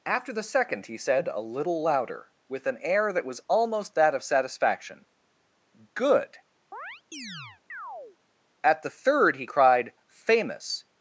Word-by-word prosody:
after 255 +1 -2
the 220 - -5
second, 215 - -2
he 115 - -11
said, 130 - 0
a 105 - -5
little 150 +9 -4
louder, 150 -5 -2 0.2
with 135 0 -9
an 270 0 -3
air 210 -6 +1
that - - -2
was 130 -2 -10
almost 215 -2 0
that 155 -1 +5
of - - -5
satisfaction, 130 -1 -1 0.9
"Good!" 265 +5 +1 2.3
at - - +4
the - - -7
third, 270 - +3
he 130 -1 -9
cried, 125 -1 +4
"Famous!" 225 -1 -1
165 Hz, 130 wpm, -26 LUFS, -, 2.3 s, that